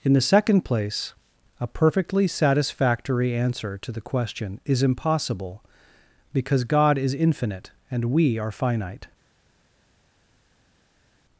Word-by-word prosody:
In 135 - +4
the 135 - +6
second 200 - +5
place, 105 -4 -3 0.5
a 120 - -4
perfectly 185 - +2
satisfactory 130 -5 +1
answer 120 -4 -3
to 110 - -9
the 115 0 -8
question 115 -4 -5
is 135 -3 +1
impossible 130 - -1 0.7
because 135 0 +1
God 150 +3 +4
is 135 -1 -1
infinite 130 - -1 0.2
and 120 -2 -2
we 130 -2 +2
are 110 0 -4
finite. 110 -6 -4
125 Hz, 110 wpm, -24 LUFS, 115-150 Hz, 0.7 s, the